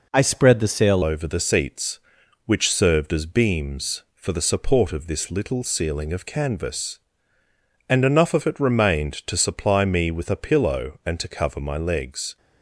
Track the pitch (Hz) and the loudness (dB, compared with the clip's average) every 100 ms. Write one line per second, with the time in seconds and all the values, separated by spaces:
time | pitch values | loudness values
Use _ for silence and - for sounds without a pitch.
0 | _ 135 139 - 131 113 110 - 104 95 | _ 2 2 6 6 6 2 2 4 4
1 | 80 78 80 85 - 98 69 - - - | 2 -2 -4 -4 0 0 0 -6 -8 -8
2 | _ _ _ _ - 104 - - 92 78 | _ _ _ _ -2 0 0 2 4 4
3 | 76 80 80 120 113 82 71 69 - - | 0 -6 -2 0 0 0 -4 -8 -8 -10
4 | _ _ - 80 - 95 - 127 101 76 | _ _ -6 -4 -2 -2 2 2 2 -4
5 | 80 78 - 90 - 127 123 - 80 73 | -6 -8 -4 -6 -4 -6 -4 -4 -2 -4
6 | 76 90 - 151 143 92 62 - - - | -4 -6 -6 -6 -4 -4 -6 -8 -10 -12
7 | _ _ _ _ _ _ _ _ - 131 | _ _ _ _ _ _ _ _ 0 2
8 | 131 147 170 160 156 - 135 120 104 78 | 4 4 4 2 -2 0 0 4 4 2
9 | 73 - - - - - 104 98 98 90 | -2 -8 -8 -4 -4 -2 2 2 2 2
10 | 82 82 - 98 - 151 95 67 64 - | 0 -2 -4 -6 0 0 2 -2 -8 -8
11 | - 85 - - 73 - 71 73 85 82 | -8 -6 -8 -6 -6 -4 -6 -4 -2 -2
12 | 65 - - - _ _ | -4 -10 -12 -14 _ _